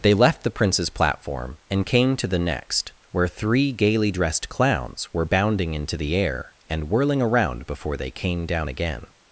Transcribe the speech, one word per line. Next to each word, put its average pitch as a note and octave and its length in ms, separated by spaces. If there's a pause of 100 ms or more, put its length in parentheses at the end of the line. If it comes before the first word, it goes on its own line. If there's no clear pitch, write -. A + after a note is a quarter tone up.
They G#2 140
left A#2+ 280
the A#2 80
Prince's F#2 380
platform C#2 680 (100)
and G2 160
came B2+ 320
to - 100
the F2+ 120
next, - 540 (180)
where F2+ 160
three B2 440
gaily G#2+ 400
dressed E2+ 380
Clowns - 640
were E2 120
bounding F#2+ 500
into D2 240
the D2+ 180
air D2+ 380 (160)
and D#2+ 200
whirling C#3 320
around G2 440
before C#2+ 320
they C2+ 140
came F2 340
down D#2+ 240
again. C#2 380 (260)